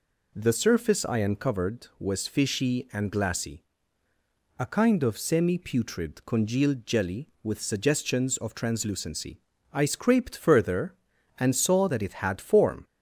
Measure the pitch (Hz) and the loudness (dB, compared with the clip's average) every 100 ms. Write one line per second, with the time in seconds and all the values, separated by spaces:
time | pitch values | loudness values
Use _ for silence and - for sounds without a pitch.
0 | _ _ _ - 113 - 214 240 - 104 | _ _ _ 0 0 2 4 4 2 0
1 | - 117 101 101 139 98 92 120 - _ | 0 0 0 0 -2 -2 -4 -4 -16 _
2 | 95 98 - - 135 - 127 123 - 104 | -4 -4 -2 -2 0 0 -2 -2 -4 -4
3 | 104 104 95 85 85 73 _ _ _ _ | -2 0 -2 -2 -8 -14 _ _ _ _
4 | _ _ _ _ _ - 127 - 226 196 | _ _ _ _ _ -8 -4 2 2 4
5 | 127 - - 160 175 180 - 131 110 - | 0 -2 -2 0 2 -2 -2 -4 -2 -6
6 | 80 - - 117 107 123 143 131 - 113 | -8 -10 -4 -2 0 0 0 0 0 0
7 | 90 98 151 _ 110 104 - 104 143 151 | 0 -6 -10 _ -6 -6 -4 -2 0 0
8 | - 127 131 - 107 - 117 113 107 95 | -2 -2 -2 -4 -6 -6 -4 -2 -4 -6
9 | 87 82 - 80 _ _ _ 139 147 - | -8 -8 -10 -14 _ _ _ -2 -2 0
10 | - 254 - - - 135 98 92 170 _ | 2 2 0 -2 6 6 6 -2 -4 _
11 | _ _ _ - 131 127 - 185 190 123 | _ _ _ -2 0 0 2 2 2 -2
12 | 98 - 95 98 - 214 131 67 - _ | -4 -4 -4 -4 4 4 4 -2 -16 _